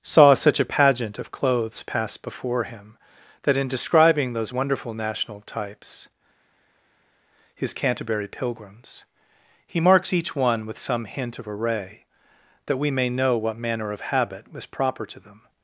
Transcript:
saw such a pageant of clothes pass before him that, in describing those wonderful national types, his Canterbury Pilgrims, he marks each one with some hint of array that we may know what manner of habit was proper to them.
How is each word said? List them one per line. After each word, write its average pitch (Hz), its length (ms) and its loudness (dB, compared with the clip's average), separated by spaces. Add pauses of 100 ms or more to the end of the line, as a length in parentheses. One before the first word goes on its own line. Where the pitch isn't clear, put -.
saw 143 300 8
such - 260 4
a 135 60 2
pageant 123 540 0
of 123 120 -10
clothes 120 520 -2
pass 113 340 -4
before 123 460 -4
him 107 320 -12 (480)
that, 135 140 4
in 135 100 0
describing 147 680 4
those 113 200 -2
wonderful 127 420 -2
national 107 480 -6
types, - 680 -8 (1500)
his - 180 -2
Canterbury 113 540 -2
Pilgrims, 113 760 -8 (600)
he - 140 -4
marks 180 320 6
each 175 240 0
one 117 300 2
with 110 120 -8
some 120 280 -2
hint 120 320 -6
of 107 100 -10
array 104 520 -4 (680)
that 135 120 0
we 147 120 0
may 127 200 0
know 127 280 2
what 110 200 -2
manner 113 340 -4
of 104 80 -6
habit 104 520 -4
was 147 140 -10
proper 131 400 -4
to - 140 -16
them. 101 220 -20 (220)